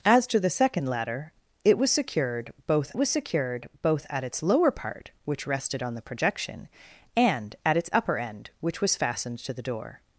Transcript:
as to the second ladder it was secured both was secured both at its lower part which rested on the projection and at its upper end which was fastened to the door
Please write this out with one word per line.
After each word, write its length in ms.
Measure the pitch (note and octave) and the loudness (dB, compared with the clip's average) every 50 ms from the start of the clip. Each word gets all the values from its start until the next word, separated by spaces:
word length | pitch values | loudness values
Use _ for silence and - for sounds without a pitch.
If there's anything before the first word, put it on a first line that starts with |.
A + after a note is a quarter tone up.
| _ | _
as 220 | G3+ A#3 B3+ A#3+ | 8 6 6 6
to 120 | - - G#3+ | 4 2 2
the 100 | F3+ F#3 | 2 2
second 380 | - - C4 C4 - F3+ C#3 | 4 4 2 2 4 0 0
ladder 440 | C3 B2 A#2 A2+ A#2 A#2 C3 D#3 D#3+ _ _ _ _ _ _ _ | 0 -2 -2 -2 -4 -4 -6 -8 -12 _ _ _ _ _ _ _
it 140 | G3+ - | 4 6
was 140 | F3+ C4 B3+ | 6 4 2
secured 600 | - D4+ - - - E3 C#3 B2 A#2+ A#2+ A#2 - - - _ | 2 0 0 0 0 0 0 0 -2 -4 -6 -8 -16 -14 _
both 260 | - D#3 D3+ C#3 - - | 2 2 2 2 0 -2
was 140 | G#3+ C#4 B3+ | -2 0 0
secured 600 | - D4+ - - - D#3 C3 B2 B2 A#2+ B2 - _ - | 0 -2 -2 0 0 0 0 0 -4 -6 -8 -12 _ -2
both 240 | - D#3+ D#3+ C#3+ - - | 0 2 2 0 -2 -6
at 160 | C#3+ C3+ C3 | -6 -4 -4
its 180 | B2 - - | -4 -6 -2
lower 280 | D#3 E3+ A3 D#4 F4+ D4 | 2 2 4 6 4 4
part 400 | - - - - - - - - _ _ _ | 2 0 -8 -8 -8 -10 -16 -20 _ _ _
which 220 | - D3 - - | -4 -4 -4 -2
rested 340 | C#3 C#3 C3+ - - - B2+ | -4 -4 -4 -2 -6 -6 -4
on 140 | B2 B2 A#2 | -4 -4 -6
the 60 | A#2 | -8
projection 680 | - - A#2+ A#2 D#3 F#3 - - - - A2+ F2 - - _ - - - - - _ _ _ | -8 -10 -4 0 0 0 0 -2 -10 -10 -10 -12 -14 -16 _ -20 -20 -20 -20 -20 _ _ _
and 400 | A#3 B3 G#3+ D3+ A#2+ G#2+ G#2 - _ _ | 2 2 2 2 -2 -6 -10 -14 _ _
at 120 | E3 D#3 | 2 2
its 120 | E3+ E3+ - | 2 0 0
upper 240 | - A3 - - D3 | -2 0 0 0 -4
end 340 | A2 A#2+ A2+ G#2+ G#2 A2 - _ _ | -2 -4 -6 -10 -12 -16 -18 _ _
which 220 | - E3 - - | -4 -4 -2 0
was 160 | G3+ G3 - | 0 0 0
fastened 420 | - D3 A#2+ A#2 - - B2 A#2+ A#2 | 0 -2 -2 -2 -4 -6 -8 -8 -8
to 140 | - - | -8 -8
the 100 | A#2+ B2+ | -8 -6
door 380 | A#2 C3+ A#2+ G#2+ A2+ A#2 - - _ _ _ | -6 -6 -6 -6 -8 -10 -14 -18 _ _ _